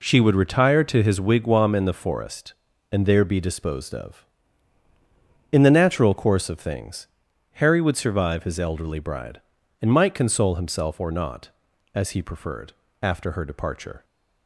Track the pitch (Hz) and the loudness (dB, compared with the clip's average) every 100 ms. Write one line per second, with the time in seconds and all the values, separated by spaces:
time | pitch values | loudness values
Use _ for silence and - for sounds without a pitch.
0 | - 131 110 95 92 - 131 147 151 123 | 4 4 6 4 2 2 2 2 2 2
1 | 107 95 95 117 113 110 107 104 95 87 | 2 0 2 0 2 2 4 2 0 -4
2 | 95 64 53 - - _ _ _ _ 101 | -6 -6 -8 -14 -18 _ _ _ _ -2
3 | 98 101 92 98 87 - 85 67 - 57 | 2 4 2 0 -2 -6 -6 -6 -8 -12
4 | 50 - _ _ _ _ _ _ _ _ | -12 -18 _ _ _ _ _ _ _ _
5 | _ _ _ _ _ 143 139 156 180 - | _ _ _ _ _ 6 8 8 4 4
6 | 110 95 110 95 - 80 87 69 53 - | 2 4 2 0 -2 -8 -8 -8 -12 -18
7 | - _ _ _ _ - 151 170 156 131 | -20 _ _ _ _ -2 0 2 0 -2
8 | 120 101 87 82 92 85 82 80 80 78 | -2 0 0 -2 -6 -4 -4 -4 -6 -8
9 | 76 69 60 - _ _ _ _ 110 139 | -8 -10 -10 -18 _ _ _ _ 2 2
10 | 190 - 117 - 98 87 87 - 78 - | 2 0 -2 0 0 0 -6 -6 -6 -6
11 | 85 82 76 62 - _ _ _ _ 101 | -6 -6 -6 -10 -20 _ _ _ _ -6
12 | 92 98 85 85 87 60 - _ _ _ | -4 -4 -8 -10 -10 -12 -14 _ _ _
13 | 101 87 90 85 76 - 82 - - - | -6 -4 -6 -6 -8 -8 -8 -8 -14 -18
14 | _ _ _ _ | _ _ _ _